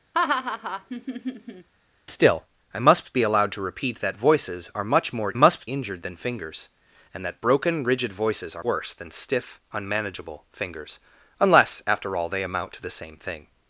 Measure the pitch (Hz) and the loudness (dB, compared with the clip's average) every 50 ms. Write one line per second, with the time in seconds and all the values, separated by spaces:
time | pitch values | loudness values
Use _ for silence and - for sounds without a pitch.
0 | _ _ _ 330 349 277 294 254 254 254 220 220 214 202 185 196 - _ 247 233 | _ _ _ 0 2 2 0 0 0 -4 -8 -6 -6 -8 -8 -8 -8 _ -12 -10
1 | - 269 226 240 - 254 - 214 - - 196 180 175 _ _ _ _ _ _ _ | -8 -10 -10 -8 -8 -10 -10 -10 -16 -16 -16 -16 -20 _ _ _ _ _ _ _
2 | _ - - - 165 127 87 78 - _ _ _ _ _ - 101 123 143 165 - | _ -16 2 6 6 6 6 4 -6 _ _ _ _ _ -8 4 6 6 6 6
3 | - - - 131 113 107 107 104 104 101 - 104 98 92 - - - 127 113 - | 2 -4 0 2 2 4 4 4 2 2 0 -6 -6 -6 -6 -6 -6 -6 -6 -4
4 | - 98 95 104 110 143 160 147 - - 87 90 85 - _ 104 101 107 131 165 | -4 -4 -4 2 4 4 4 4 2 -6 -8 -8 -10 -8 _ -6 -2 2 0 0
5 | - - - 117 107 98 - 120 139 165 - - - - 135 139 123 101 95 87 | 0 0 -6 -4 -4 -2 2 6 4 4 4 2 -8 -8 -6 -6 -6 -6 -8 -8
6 | 85 90 90 - - 123 123 107 82 78 78 - - - _ _ _ _ _ _ | -8 -10 -12 -6 -8 -6 -6 -6 -10 -10 -12 -14 -16 -18 _ _ _ _ _ _
7 | _ _ - 95 92 87 - _ - 117 131 139 - 170 170 160 127 117 131 123 | _ _ -10 -6 -6 -6 -6 _ 2 2 2 4 4 0 0 0 2 0 0 0
8 | 123 110 92 98 110 110 104 - 92 82 - 87 - 120 101 80 - - - - | 0 -6 -2 0 0 0 0 -2 -6 -8 -10 -4 -2 -2 -2 -2 -4 -8 -12 -12
9 | 87 82 - - - - - 123 - - - _ _ _ - 104 101 98 104 107 | -14 -12 -10 -12 -4 -2 -2 -2 -2 -6 -20 _ _ _ -8 -8 -4 -2 -2 -2
10 | 107 101 90 - 80 80 78 76 _ _ _ - 101 90 82 78 76 - - - | -2 -4 -8 -8 -12 -12 -14 -14 _ _ _ -8 -8 -8 -6 -12 -12 -12 -16 -18
11 | _ _ _ _ _ _ _ _ 196 196 175 143 113 - - - - - 104 - | _ _ _ _ _ _ _ _ 4 8 8 8 6 6 0 -4 0 0 0 0
12 | - 98 95 87 85 85 92 95 95 90 92 90 87 - - - - - - - | 0 -4 -2 -2 -2 -2 -2 -4 -4 -2 -2 -4 -4 -6 -10 -12 -10 -10 -10 -10
13 | - 80 78 78 - 95 85 76 73 _ _ _ _ | -12 -12 -14 -12 -10 -8 -8 -8 -12 _ _ _ _